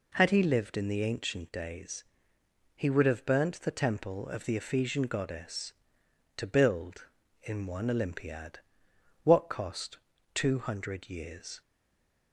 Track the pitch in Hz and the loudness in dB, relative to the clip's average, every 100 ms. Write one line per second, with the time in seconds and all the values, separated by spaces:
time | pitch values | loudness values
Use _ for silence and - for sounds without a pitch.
0 | _ - 185 202 180 123 104 107 101 101 | _ 4 6 6 6 2 2 -4 -2 0
1 | 107 117 - 95 85 87 85 85 92 - | -2 -2 -6 -8 -8 -8 -8 -10 -12 -14
2 | - _ _ _ _ _ _ _ 147 135 | -14 _ _ _ _ _ _ _ 2 4
3 | 135 120 - 135 160 - - - 135 104 | 4 2 2 2 2 -2 -8 0 0 0
4 | 101 95 113 - - 110 - 131 127 143 | -6 -8 -6 -6 -4 -4 -2 -2 0 -2
5 | 127 107 90 82 85 - - _ _ _ | -2 -2 -4 -8 -8 -10 -10 _ _ _
6 | _ _ _ - 101 135 131 87 85 - | _ _ _ -10 0 4 4 4 -8 -14
7 | - _ _ _ - 107 95 90 117 120 | -20 _ _ _ -8 -6 -4 -4 -2 0
8 | 95 82 80 80 78 - _ _ _ _ | -2 -4 -10 -10 -12 -18 _ _ _ _
9 | _ _ 151 165 - - 92 - - - | _ _ 6 6 6 -6 -6 -8 -12 -14
10 | _ _ _ - 139 131 120 98 101 95 | _ _ _ -2 0 0 -2 -6 -6 -8
11 | - 90 80 85 - - _ _ _ _ | -8 -10 -10 -12 -14 -16 _ _ _ _
12 | _ _ _ | _ _ _